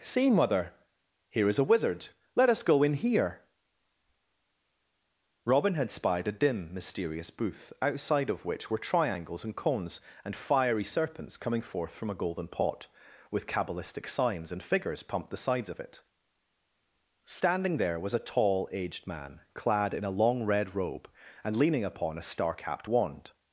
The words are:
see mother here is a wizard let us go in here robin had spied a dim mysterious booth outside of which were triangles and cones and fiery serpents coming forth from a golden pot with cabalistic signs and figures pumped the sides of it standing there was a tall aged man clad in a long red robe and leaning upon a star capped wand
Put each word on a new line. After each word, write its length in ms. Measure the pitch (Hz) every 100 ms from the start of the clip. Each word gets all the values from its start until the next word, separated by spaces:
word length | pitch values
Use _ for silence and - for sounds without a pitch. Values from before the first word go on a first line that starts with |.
see 280 | - 254 269
mother 420 | 202 120 98 85 - _ _ _ _ _
here 180 | 113 101
is 120 | 104
a 40 |
wizard 460 | 139 226 127 87 - _ _
let 140 | - 254
us 140 | 220
go 180 | - 143
in 140 | 147
here 480 | 143 233 214 90 - _ _ _ _ _ _ _ _ _ _ _ _ _ _ _ _ _ _ _ _
robin 300 | - 135 196
had 160 | 165 120
spied 360 | - 98 90 98
a 120 | 104
dim 340 | 143 113 82
mysterious 560 | 92 - - 85 78 85
booth 420 | - 110 - - -
outside 480 | 139 139 - 147 127
of 120 | 90
which 280 | 87 80 -
were 80 | 110
triangles 640 | - 175 147 90 80 85
and 120 | 110
cones 460 | - 160 123 87 - - -
and 100 | 101
fiery 480 | 101 - 139 127 113
serpents 540 | 98 - 160 - 73 -
coming 240 | 123 117
forth 300 | - 90 82
from 180 | - 110
a 60 |
golden 320 | 95 90 85 85
pot 400 | - 85 - - _ - - -
with 160 | 104
cabalistic 640 | - 113 95 90 - - -
signs 440 | - 123 92 82
and 120 | 90
figures 400 | - 185 90 76
pumped 260 | - 95 -
the 80 | 95
sides 320 | - 127 98
of 100 | 80
it 220 | 62 - _ _ _ _ _ _ _ _ _ _ _ _
standing 540 | - - 175 185 185 151
there 220 | 92 85
was 160 | 98
a 100 | 117
tall 420 | - - 104 95 92
aged 340 | 95 90 -
man 360 | - 80 69 78 _
clad 400 | - - 104 101
in 100 | 85
a 140 | 101 98
long 300 | 113 127 107
red 260 | 104 98
robe 380 | 95 87 65 - - - -
and 120 | 110
leaning 300 | 110 160 143
upon 320 | 95 - 82 80
a 60 |
star 320 | - - 85
capped 340 | 80 - 73 -
wand 460 | 120 90 69 - _ _